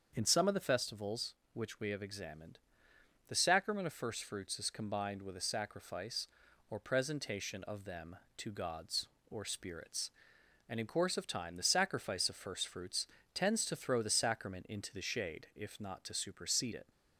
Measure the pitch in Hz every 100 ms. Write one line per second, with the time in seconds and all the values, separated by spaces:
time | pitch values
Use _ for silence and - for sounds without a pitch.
0 | _ - 107 170 190 202 - 123 - 104
1 | 101 113 - - _ 117 110 - 104 101
2 | 101 101 82 78 80 - _ _ _ -
3 | _ _ - - - 185 202 208 170 -
4 | 120 - - 104 95 - - - 107 104
5 | 101 98 98 92 - 113 104 98 - 87
6 | 107 - - _ - _ _ 107 - 131
7 | 131 147 - 101 - 101 - 104 98 87
8 | 82 92 _ - 113 104 90 80 82 -
9 | - _ _ 107 101 - 98 82 - -
10 | - _ - - _ _ - 113 110 160
11 | 180 202 - 101 85 87 - - - -
12 | - 92 - - 98 90 - 95 90 -
13 | - - _ - 190 220 - 156 - 123
14 | 107 - 120 110 101 92 - 104 - 101
15 | - 120 92 76 - - 104 - 101 92
16 | - - - - - - 123 85 - _
17 | _